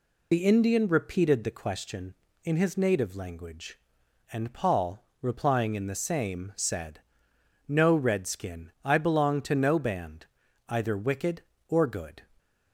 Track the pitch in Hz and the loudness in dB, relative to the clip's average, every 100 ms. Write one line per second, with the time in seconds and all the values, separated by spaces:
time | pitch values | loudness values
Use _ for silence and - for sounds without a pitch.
0 | _ _ _ 170 190 220 226 233 214 160 | _ _ _ 2 4 6 6 2 2 0
1 | - - 165 131 110 - 107 95 - 101 | 0 0 2 2 0 -6 -6 -6 -8 -10
2 | 92 - _ _ 170 160 190 190 190 180 | -12 -16 _ _ -4 0 0 0 0 2
3 | 107 95 92 85 85 80 - - _ _ | 0 -4 -10 -10 -14 -14 -16 -18 _ _
4 | _ _ _ 113 117 - 185 131 90 101 | _ _ _ -6 -6 -2 2 2 0 -6
5 | _ _ 127 120 147 131 110 107 98 98 | _ _ -6 0 2 2 0 -2 -4 -6
6 | - 165 104 90 95 - - 92 80 76 | -4 -2 -2 -6 -10 -6 -4 -4 -8 -16
7 | _ _ _ _ _ _ - 147 165 165 | _ _ _ _ _ _ -4 4 4 4
8 | 127 104 92 - 92 82 82 _ 135 156 | 2 0 -2 -8 -10 -12 -16 _ 0 2
9 | 160 156 143 143 - 143 135 165 123 92 | 4 2 2 0 -2 0 2 2 -2 -4
10 | 82 80 - _ _ _ - 117 110 101 | -10 -16 -20 _ _ _ -6 -4 -2 -2
11 | 113 135 175 170 _ _ _ 160 147 101 | -2 -2 -4 -6 _ _ _ 0 2 -2
12 | 78 - _ _ _ _ _ | -12 -18 _ _ _ _ _